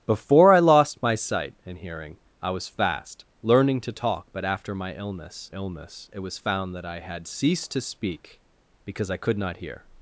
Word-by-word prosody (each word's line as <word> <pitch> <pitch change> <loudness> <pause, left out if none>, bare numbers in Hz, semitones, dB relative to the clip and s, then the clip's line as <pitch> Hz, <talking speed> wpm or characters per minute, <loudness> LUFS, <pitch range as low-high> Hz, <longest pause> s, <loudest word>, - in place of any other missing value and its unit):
Before 140 - +7
I 185 - +9
lost 150 -3 +6
my 120 -2 +2
sight 110 - -4
and 90 -1 -13
hearing, 80 -4 -12 0.2
I 90 - -3
was 95 -1 -6
fast - - -4 0.2
learning 130 +3 +4
to - - -7
talk, - - -4
but 95 0 -7
after 95 +1 -4
my 95 -1 -8
illness 100 -5 -11
illness 95 -5 -12
it - - -11
was 95 -1 -8
found 95 -3 -4
that 90 -1 -11
I 85 0 -9
had 85 -1 -11
ceased 160 - -2
to 135 - -3
speak 100 - -8 0.5
because 100 0 -6
I 95 - -3
could 115 +1 -2
not 95 -4 -5
hear. - - -13
95 Hz, 190 wpm, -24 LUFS, 90-120 Hz, 0.5 s, I